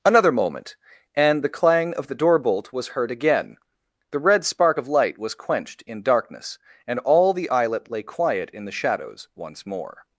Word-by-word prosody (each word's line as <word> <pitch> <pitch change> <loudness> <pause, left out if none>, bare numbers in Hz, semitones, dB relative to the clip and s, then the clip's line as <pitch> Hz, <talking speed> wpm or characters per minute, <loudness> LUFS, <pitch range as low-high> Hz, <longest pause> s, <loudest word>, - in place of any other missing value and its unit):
Another - - +7
moment, 425 - -3 0.4
and 150 0 +4
the 145 - 0
clang 165 0 +2
of 140 - -7
the 135 - -8
door 165 +1 +4
bolt 145 - -2
was 125 -2 -6
heard 120 - -3
again, 150 +6 0 0.5
the 145 - -3
red 195 +5 +4
spark 165 -3 +2
of 130 - -5
light 145 -6 +1
was 110 +1 -6
quenched - - -5
in 110 -2 -12
darkness, - - -1 0.3
and 120 - -3
all 175 +7 +5
the 180 - -5
islet 120 -3 -1
lay 110 - -5
quiet 170 - -3
in - - -13
the - - -10
shadows 475 -3 -4
once - - -14
more. - - -10
150 Hz, 190 wpm, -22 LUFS, 125-170 Hz, 0.5 s, Another